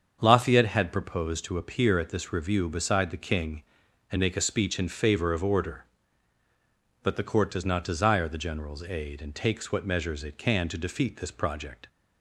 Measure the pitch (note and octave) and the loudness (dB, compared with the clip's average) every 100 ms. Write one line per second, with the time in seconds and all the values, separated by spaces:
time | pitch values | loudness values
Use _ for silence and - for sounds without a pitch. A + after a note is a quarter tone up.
0 | _ _ A2+ A#2+ B2 B2 A2 A2 F2+ G2 | _ _ 8 8 8 6 6 2 0 -2
1 | - F#2 E2 E2 - F2 - - A#2+ F2+ | -4 -4 -2 -4 -4 -6 -4 2 4 4
2 | E2 F2+ - F2+ D#2 G#2 F2 E2+ - G2 | 0 -6 -4 -6 0 0 0 -4 0 0
3 | F2+ E2+ - G2 D#2+ D#2 _ _ _ _ | 0 -6 -2 -2 -2 -8 _ _ _ _
4 | _ F#2 F#2 F#2+ - - F#2+ - F2 - | _ 0 0 0 -2 0 -2 -2 -4 0
5 | A2+ G2 E2+ E2 G2 G2 E2 D#2 _ _ | 2 2 0 0 0 0 -2 -10 _ _
6 | _ _ _ _ _ _ _ _ _ _ | _ _ _ _ _ _ _ _ _ _
7 | G2 - G2+ A2 F#2+ F#2 F2+ F2+ F2+ E2 | -4 -4 0 0 0 -2 -2 -2 -2 0
8 | G#2+ G#2 E2 D#2 E2+ D#2 D2 D2 E2+ E2+ | 2 2 0 -4 -6 -6 -8 -12 -8 -8
9 | D2 D2 D2+ C#2+ A2+ G#2 - G2+ F#2 F2+ | -8 -10 -10 -2 -2 -2 -4 -4 0 -2
10 | E2 D#2 D#2 - - G2+ E2+ E2 F2 - | -2 -6 -10 -4 -2 0 -2 -4 -6 -4
11 | B2 - E2+ - E2 D2 C#2+ B1 - _ | -4 -4 -10 -4 -4 -4 -12 -16 -20 _
12 | _ _ | _ _